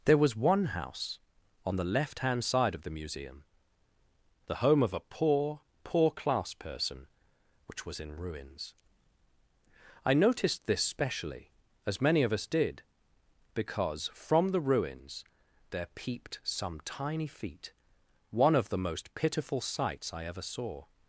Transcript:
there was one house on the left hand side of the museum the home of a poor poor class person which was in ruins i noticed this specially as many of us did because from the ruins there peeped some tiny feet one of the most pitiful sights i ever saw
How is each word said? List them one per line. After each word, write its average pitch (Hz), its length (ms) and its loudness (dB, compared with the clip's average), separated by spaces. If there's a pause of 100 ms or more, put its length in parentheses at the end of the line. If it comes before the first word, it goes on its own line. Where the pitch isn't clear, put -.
there 151 120 8
was 143 180 4
one 180 300 2 (120)
house - 420 -8 (440)
on 92 120 -2
the 92 80 0
left 117 360 0
hand 123 240 0
side 123 300 2
of 80 80 -10
the 80 140 -8
museum 69 480 -10 (1040)
the 85 80 -2
home 143 260 6
of 95 140 2
a 95 60 -4
poor 147 600 -2 (220)
poor 160 260 4
class - 460 -2
person 67 500 -8 (640)
which - 180 -12
was 80 140 -8
in 76 160 -8
ruins 76 580 -10 (1300)
i 135 120 4
noticed 196 500 2
this 98 160 2
specially - 680 -4 (340)
as 101 160 -2
many 151 220 4
of 110 100 2
us 104 140 -4
did 113 340 0 (720)
because 87 600 -2
from 175 360 2
the 185 120 0
ruins 76 640 0 (460)
there 87 260 -4
peeped - 480 -10
some 82 420 -6
tiny 151 420 -4
feet - 460 -10 (560)
one 143 260 6
of 117 140 4
the 98 80 0
most 87 360 -4
pitiful 156 460 0
sights - 540 -4
i 82 100 -6
ever 87 180 -6
saw 92 420 -8 (240)